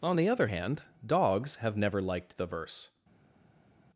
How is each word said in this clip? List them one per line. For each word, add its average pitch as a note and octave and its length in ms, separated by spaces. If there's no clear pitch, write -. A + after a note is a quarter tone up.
On F3 140
the E3+ 140
other A#3 180
hand, G#2 380
dogs B2+ 540
have A2 180
never G#2 260
liked F#2 360
the F#2+ 80
verse. - 540